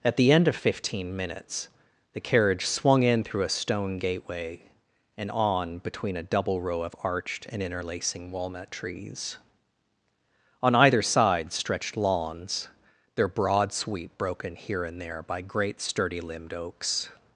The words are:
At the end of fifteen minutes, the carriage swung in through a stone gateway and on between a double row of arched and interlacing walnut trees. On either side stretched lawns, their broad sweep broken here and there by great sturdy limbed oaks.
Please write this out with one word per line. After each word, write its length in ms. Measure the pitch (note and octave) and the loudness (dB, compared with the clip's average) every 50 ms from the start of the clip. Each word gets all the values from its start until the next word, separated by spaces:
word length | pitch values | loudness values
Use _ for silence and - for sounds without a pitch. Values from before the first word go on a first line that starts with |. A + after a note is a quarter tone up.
| - | 2
At 140 | B2 - | 2 4
the 140 | - B2 B2+ | 6 6 8
end 160 | D3 E3 F3 | 8 8 6
of 80 | D#3 B2+ | 4 2
fifteen 600 | - - A#2 - - - - - G2+ F2+ F2+ F#2+ | 2 0 0 0 0 -6 -6 -6 -6 -6 -6 -4
minutes, 540 | F#2 F#2 F2 E2 F2 - _ - - - - _ _ _ _ _ _ _ _ _ | -4 -4 -6 -6 -10 -12 _ -10 -10 -10 -12 _ _ _ _ _ _ _ _ _
the 80 | - | -10
carriage 440 | - - - A#2+ G#2+ G2+ F#2+ F#2 - | -2 4 6 6 6 6 4 2 0
swung 380 | - - - - C#3 C3+ C3 B2 | -4 -4 4 6 6 6 8 6
in 200 | A#2+ A#2+ A2+ G#2 | 6 4 4 0
through 200 | - - G2+ F#2 | -2 -2 -2 0
a 60 | F2 | 0
stone 500 | - - - - A2+ G#2 G2+ F#2+ F#2+ F#2 | -2 -4 -2 -2 -2 -2 -2 -4 -4 -2
gateway 640 | F#2 F#2 F#2 F2+ - - F2+ F2 E2+ E2 E2+ - - _ _ _ _ _ _ _ _ _ _ | -2 -2 -2 -4 -6 -8 -8 -6 -6 -8 -10 -12 -18 _ _ _ _ _ _ _ _ _ _
and 140 | - G#2+ G#2 | -8 -8 -4
on 480 | A2+ A2+ A2 G#2 F#2+ F2+ F2+ E2+ E2+ | 0 0 2 2 2 0 0 -2 -6
between 400 | F2+ _ A2 - - - G#2 F2+ | -6 _ -8 -6 -4 -4 -4 -4
a 60 | F2 E2+ | -4 -2
double 360 | F2+ - G2+ F#2+ G2+ F#2+ F2+ | 0 0 2 2 2 -2 -2
row 220 | F2 F2+ E2+ E2+ | -2 -2 -2 -2
of 140 | E2+ E2+ - - - | -4 -6 -6 -4 -4
arched 420 | F#2+ F2+ F2+ - - - - - - | -2 -2 -2 -4 -6 -10 -10 -10 -8
and 100 | - G#2 | -6 -4
interlacing 720 | F#2+ F2 F2+ F2+ E2 E2+ E2+ F2 - - - E2+ F2 F2+ | -4 -4 -4 -6 -6 -6 -8 -6 -6 -6 -8 -8 -10 -8
walnut 400 | F#2 F#2 F2+ F#2 F#2 F2+ F#2+ _ | -6 -6 -6 -6 -6 -10 -12 _
trees. 640 | - - - F#2 F2+ F2+ G2+ G#2+ - - - - - - _ _ _ _ _ _ _ _ _ _ _ _ _ _ _ _ _ _ _ _ _ _ _ _ - | -12 -8 -8 -8 -8 -8 -10 -12 -12 -10 -10 -10 -12 -14 _ _ _ _ _ _ _ _ _ _ _ _ _ _ _ _ _ _ _ _ _ _ _ _ 2
On 100 | B2+ B2 | 4 8
either 300 | C3 C#3 C#3 B2 A2 G2 | 8 8 8 8 4 2
side 500 | - - C3+ A2+ G2+ F2+ E2+ D#2+ D#2 - | 2 4 4 4 4 4 0 -2 -6 -6
stretched 420 | - - - G2+ F2+ - - - | -6 -2 -2 -2 -4 -4 -6 -2
lawns, 720 | A2 G#2 F#2+ F#2+ E2+ D#2+ D#2+ D#2+ E2+ F2 - - - - - _ _ _ _ _ _ _ _ _ | 0 2 2 2 2 0 -4 -6 -10 -10 -8 -8 -8 -8 -12 _ _ _ _ _ _ _ _ _
their 140 | - G#2+ | 0 0
broad 440 | F#2 - A#2 G2 F#2 G2 G2+ G#2 G2+ | 0 2 0 0 2 2 2 2 0
sweep 460 | - - - A2+ G#2+ F2 E2 - _ | -2 -6 -6 -6 -6 -6 -8 -10 _
broken 380 | - G2+ F#2 F2+ _ - F#2 E2+ | -6 -4 -4 -4 _ -10 -12 -12
here 280 | - - - G#2 F2+ F2 | -10 -6 -4 -4 -4 -4
and 160 | E2 E2 F2 | -6 -6 -10
there 220 | F2 E2 E2 D#2+ | -10 -8 -10 -10
by 200 | D#2+ - F2+ F2+ F#2 | -8 -6 -8 -8 -8
great 360 | G2 - G#2+ G2+ G2+ - - | -4 -2 0 0 0 -2 -6
sturdy 420 | - - - - F#2+ F2 F2 F2 | -8 -4 -2 0 -2 0 -2 -6
limbed 320 | E2+ E2 D#2+ E2 E2 E2 E2+ | -6 -6 -8 -10 -8 -8 -8
oaks. 560 | E2+ E2+ F2 - _ - - - - - - - _ _ _ _ | -8 -8 -8 -10 _ -6 -4 -4 -4 -6 -8 -14 _ _ _ _